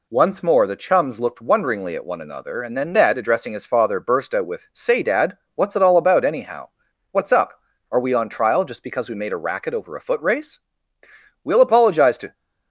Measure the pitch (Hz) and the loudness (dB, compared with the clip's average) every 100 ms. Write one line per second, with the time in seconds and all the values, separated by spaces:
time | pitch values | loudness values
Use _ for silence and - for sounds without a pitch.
0 | _ 117 175 196 170 139 98 98 - 185 | _ 2 2 2 2 2 2 -2 0 0
1 | 143 110 120 - 120 214 147 104 92 78 | 0 -2 -4 -4 -2 0 0 -4 -6 -8
2 | 80 87 76 69 71 101 120 123 151 196 | -8 -10 -10 -12 -10 -10 -8 -6 -2 2
3 | 123 120 113 117 123 107 - 120 107 98 | 2 2 0 -2 -2 -10 -2 0 2 0
4 | 101 127 - 107 87 85 - - - 240 | 0 -2 0 -4 -4 -10 -12 -8 -2 0
5 | 110 98 160 - _ - 202 208 190 180 | 2 0 0 -4 _ -4 -2 2 4 6
6 | 165 170 131 156 101 78 64 _ _ _ | 4 2 2 -4 -10 -16 -16 _ _ _
7 | _ 196 190 240 - - _ _ _ 123 | _ -4 2 0 0 -8 _ _ _ -2
8 | 127 120 110 - 113 143 170 117 - 131 | 0 -2 -2 -2 0 2 -2 -8 -8 -8
9 | 120 104 104 90 82 95 - 120 90 73 | -6 -6 -6 -4 -4 -4 -6 -6 -8 -12
10 | - 156 160 262 302 - _ _ _ _ | -4 -2 0 -4 -6 -20 _ _ _ _
11 | _ - _ _ 131 208 254 233 226 156 | _ -20 _ _ 0 4 6 6 4 6
12 | 131 - 98 _ _ _ _ | 4 2 -10 _ _ _ _